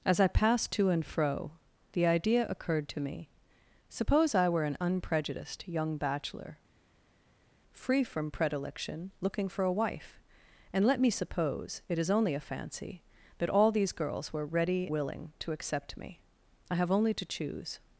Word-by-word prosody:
As 185 +1 +3
I 195 - +8
passed 225 +5 +3
to 200 -3 +3
and 165 -3 +2
fro 150 +2 -1 0.4
the 175 -1 +3
idea 215 +8 +4
occurred 155 -3 -2
to - - -6
me: 145 +2 -6 0.6
suppose 310 0 +3
I 180 -2 +5
were 170 -2 +2
an 145 -1 -1
unprejudiced 175 -2 -2
young 155 -3 -2
bachelor, 145 0 -4 1.2
free 265 +1 +2
from 155 -10 -4
predilection, 150 +4 -3
looking 195 +1 -1
for 190 +1 -1
a 185 - +2
wife; 220 +4 -3 0.5
and 195 +1 +3
let 260 +1 +4
me 255 - +7
suppose, 165 - -2
it 175 - 0
is 165 +3 +1
only 205 -7 +3
a 145 - -3
fancy, 175 +3 -8 0.4
that 170 - 0
all 210 +3 +7
these 205 -4 +1
girls 150 -2 -4
were 150 -1 -3
ready 170 +4 0
willing 150 +1 -4
to 165 - -4
accept 145 -2 -4
me. - - -13 0.5
I - - +1
have 180 0 +2
only 215 +3 +4
to - - -5
choose! - - -6
175 Hz, 165 wpm, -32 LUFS, 155-200 Hz, 1.2 s, I